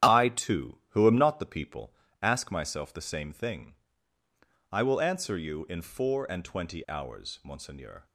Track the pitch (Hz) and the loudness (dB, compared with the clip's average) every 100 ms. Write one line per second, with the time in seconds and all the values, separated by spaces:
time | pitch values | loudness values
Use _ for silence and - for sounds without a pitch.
0 | 123 117 123 120 - 90 - - _ 107 | 8 8 6 0 -2 -2 -2 -14 _ 6
1 | 110 120 147 151 - 82 71 67 55 _ | 6 8 4 2 -8 -8 -8 -10 -14 _
2 | _ _ 104 123 - 90 73 76 73 - | _ _ 0 0 -2 -6 -4 -6 -8 -10
3 | - 78 76 76 117 87 - _ _ _ | -8 -8 -8 -6 -8 -8 -14 _ _ _
4 | _ _ _ _ _ _ _ 101 127 131 | _ _ _ _ _ _ _ 0 2 2
5 | 165 185 - 95 78 76 - 87 - - | 0 -2 -4 -4 -4 -6 -6 -8 -8 -2
6 | 131 135 - 92 85 95 85 82 - 76 | 0 0 -2 -6 -6 -6 -6 -8 -8 -6
7 | 65 52 50 - - 69 - 69 58 50 | -8 -10 -14 -16 -14 -14 -14 -14 -14 -18
8 | _ | _